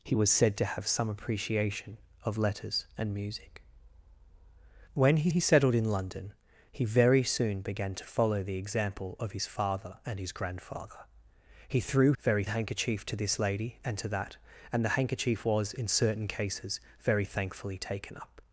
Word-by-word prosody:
He - - 0
was 105 -2 +5
said 110 -1 +6
to - - +2
have 105 - -5
some 115 -1 +2
appreciation 105 0 -3 0.3
of 110 0 -3
letters 105 -1 -1
and 110 -2 -3
music. 100 +2 -8 1.3
When 140 +3 +6
he 160 +4 +3
he 175 0 +3
settled 145 -7 +6
in 110 -2 +2
London 95 0 -5 0.4
he - - -2
very 125 +3 +6
soon 105 -5 0
began 95 -1 -5
to - - -7
follow 105 -4 +1
the 95 0 -5
example 100 -1 -4
of 115 -5 -5
his 100 - -3
father 95 -2 -4
and 110 -5 -5
his 90 -1 -5
grandfather; 90 0 -8 0.7
he 130 - +1
threw 135 +2 +5
very 105 -5 +2
handkerchief 110 0 -2
to - - -4
this 105 0 0
lady 110 +3 -2
and 120 -7 -4
to 110 - -3
that, 100 -1 -4 0.4
and 115 -1 +1
the 110 +3 +2
handkerchief 125 -4 0
was 105 -2 +1
in 120 -6 -5
certain 110 -2 +3
cases 100 -1 -4 0.2
very 105 -5 +2
thankfully 95 0 -5
taken 100 +2 -7
up. - - -16
105 Hz, 170 wpm, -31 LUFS, 100-115 Hz, 1.3 s, said